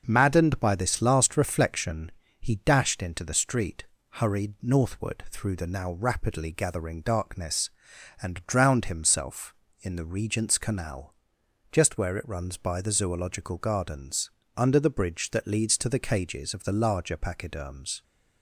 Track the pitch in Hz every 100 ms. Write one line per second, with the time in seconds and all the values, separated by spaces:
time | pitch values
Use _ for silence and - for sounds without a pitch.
0 | - 113 139 160 160 135 113 95 92 -
1 | 117 131 - - 139 - 131 - - 80
2 | 82 - _ _ - 104 - 139 - -
3 | 90 80 82 - - 120 95 - - _
4 | _ - 110 101 104 104 120 139 120 -
5 | - - - - 98 92 85 92 92 87
6 | 120 - 113 80 80 82 92 85 80 82
7 | 95 110 - - 82 - - _ - -
8 | - - 90 87 - 127 135 127 - 85
9 | 78 - 67 - - _ _ _ 95 87
10 | 80 95 107 113 110 - - 101 80 65
11 | 69 _ _ _ _ _ _ - 151 -
12 | 92 98 - 92 90 - 92 90 104 101
13 | 95 87 87 - - 87 110 104 87 71
14 | 67 - - _ _ - 127 143 147 135
15 | 90 82 - 113 - 107 110 - 120 131
16 | - 104 90 - - 98 - 101 113 95
17 | - 82 90 85 85 80 69 67 69 -
18 | _ _ _ _